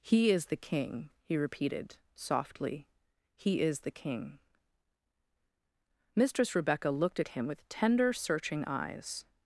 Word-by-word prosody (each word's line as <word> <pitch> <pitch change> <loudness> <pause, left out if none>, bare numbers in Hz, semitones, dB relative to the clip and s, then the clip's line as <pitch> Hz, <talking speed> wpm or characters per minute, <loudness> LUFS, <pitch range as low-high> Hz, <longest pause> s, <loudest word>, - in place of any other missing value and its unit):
"He 225 -1 +6
is 175 -6 +2
the 155 - -2
King," 145 -2 -4
he 165 - -1
repeated, 145 -1 -3 0.2
softly; - - -3 0.5
"he 195 -3 +1
is 155 -3 +2
the - - -5
King!" - - -7 1.8
Mistress 250 -1 +4
Rebecca 155 -3 +2
looked 170 +6 +1
at 165 - +1
him 125 -2 -3
with 150 - -8
tender, 240 +3 +5
searching 155 -9 -1
eyes. 135 -1 -5
160 Hz, 125 wpm, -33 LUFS, 145-220 Hz, 1.8 s, He